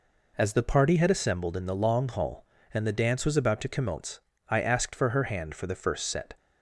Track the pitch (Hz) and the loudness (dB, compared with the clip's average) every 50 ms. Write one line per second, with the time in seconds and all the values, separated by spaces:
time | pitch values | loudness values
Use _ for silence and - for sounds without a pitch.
0 | _ _ _ _ _ _ _ - 107 101 - 120 113 - - 143 139 143 180 160 | _ _ _ _ _ _ _ 0 0 2 2 0 0 4 4 4 6 6 4 4
1 | 170 175 190 - - 117 90 90 87 85 85 92 92 90 95 98 104 113 113 123 | 4 4 2 2 2 -2 0 0 -2 -4 -4 -4 -4 -2 -2 2 2 2 2 2
2 | 139 127 - 101 80 64 57 - _ _ _ _ _ _ - 110 107 110 104 113 | 0 -2 -2 -2 -4 -4 -4 -12 _ _ _ _ _ _ -4 -2 -2 0 0 0
3 | 113 117 127 127 - 156 147 151 127 117 107 - - 131 - 143 131 107 80 69 | 0 0 0 0 -2 0 0 2 2 2 0 0 -4 -4 -2 -2 -2 -2 -4 -6
4 | - - - - _ _ _ _ _ - 113 110 - 113 120 120 - - - - | -8 -14 -16 -16 _ _ _ _ _ -2 -2 0 2 0 0 0 -2 -6 -2 -2
5 | 139 120 110 139 131 - 104 90 80 80 78 - - 90 92 - - 92 76 - | -2 0 2 0 -2 -2 -4 -6 -6 -8 -8 -10 -6 -6 -6 -2 -2 -2 -2 -2
6 | - - - 78 - - - _ _ _ _ _ | -6 -6 -6 -6 -8 -10 -18 _ _ _ _ _